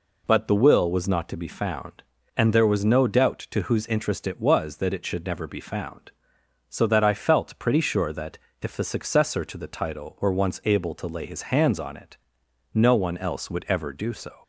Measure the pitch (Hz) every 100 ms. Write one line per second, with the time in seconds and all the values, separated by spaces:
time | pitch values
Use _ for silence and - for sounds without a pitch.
0 | _ _ - 110 - 104 139 113 87 90
1 | 90 90 82 82 85 - 101 76 - -
2 | _ _ _ - 113 110 110 104 104 123
3 | 123 110 127 - - 107 - 113 - 110
4 | - 95 95 90 113 151 78 - 95 92
5 | - 87 90 87 78 82 - 107 73 -
6 | - _ _ _ _ _ _ - 113 110
7 | 104 101 - 147 - - - 143 - 104
8 | 78 76 78 - _ _ - - 98 104
9 | - 151 151 - 80 85 80 - 82 76
10 | 76 _ 101 92 98 - 110 101 85 85
11 | 90 82 73 78 - 131 156 90 71 73
12 | - - _ _ _ _ _ 110 120 120
13 | 90 85 90 71 - 85 - 92 76 69
14 | 113 110 - -